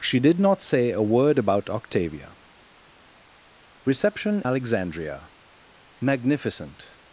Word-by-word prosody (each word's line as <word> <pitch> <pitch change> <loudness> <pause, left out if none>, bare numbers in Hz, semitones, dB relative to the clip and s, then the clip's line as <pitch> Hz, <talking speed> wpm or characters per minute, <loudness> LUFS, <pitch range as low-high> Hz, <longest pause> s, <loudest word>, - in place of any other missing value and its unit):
She 130 - +2
did 155 +7 +5
not 195 -1 +3
say 120 -1 +2
a 110 - -2
word 125 +7 +4
about 100 -5 +1
Octavia. 75 -5 -5 1.5
Reception 205 +9 0
Alexandria 100 - -4 0.7
magnificent. 135 +2 -3
125 Hz, 95 wpm, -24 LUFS, 105-150 Hz, 1.5 s, did